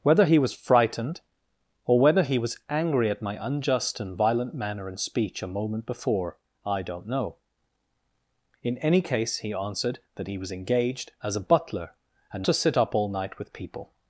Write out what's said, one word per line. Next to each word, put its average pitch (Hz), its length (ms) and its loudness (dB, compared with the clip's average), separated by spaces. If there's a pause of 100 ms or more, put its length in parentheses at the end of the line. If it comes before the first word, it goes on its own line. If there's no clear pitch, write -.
Whether 170 220 6
he 156 140 6
was 131 140 2
frightened, 120 680 2 (640)
or 123 140 4
whether 156 240 6
he 135 140 0
was 117 220 -4 (100)
angry 147 400 0
at 104 120 -2
my 104 180 -4
unjust 131 600 -2
and 95 160 -6
violent 120 380 0
manner 104 340 -6
and 95 120 -10
speech - 440 -2
a 98 40 -6
moment 107 380 -4
before, 98 520 -2 (280)
I 101 160 -2
don't 90 260 -8
know. 113 280 -4 (1300)
In 123 160 -4
any 170 220 2
case 113 360 -2
he 107 160 -6
answered 101 460 -4 (160)
that 98 120 -8
he 98 100 -6
was 92 140 -8
engaged 120 600 -2 (120)
as 104 120 -4
a 104 60 -2
butler, 95 500 0 (400)
and 98 160 -4
to 107 80 2
sit - 240 2
up 117 180 2
all 104 140 0
night 98 300 -6
with - 140 -10
people. - 380 -12 (200)